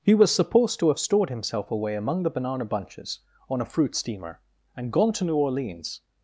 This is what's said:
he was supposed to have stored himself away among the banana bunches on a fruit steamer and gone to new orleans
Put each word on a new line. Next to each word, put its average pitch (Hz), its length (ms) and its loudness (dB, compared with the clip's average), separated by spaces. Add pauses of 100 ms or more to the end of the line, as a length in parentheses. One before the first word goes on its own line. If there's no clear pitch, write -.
he 208 120 6
was 208 160 6
supposed - 480 2
to 165 100 4
have 139 100 2
stored 202 320 0
himself 113 400 -6
away 107 260 -2
among 143 280 -2
the 165 60 0
banana 127 360 -4
bunches - 540 -8 (300)
on 131 100 -2
a 113 60 -2
fruit 139 300 -2
steamer 92 440 -8 (360)
and 120 160 -6
gone 214 220 2
to 185 120 -2
new 165 100 0
orleans 127 680 -4 (220)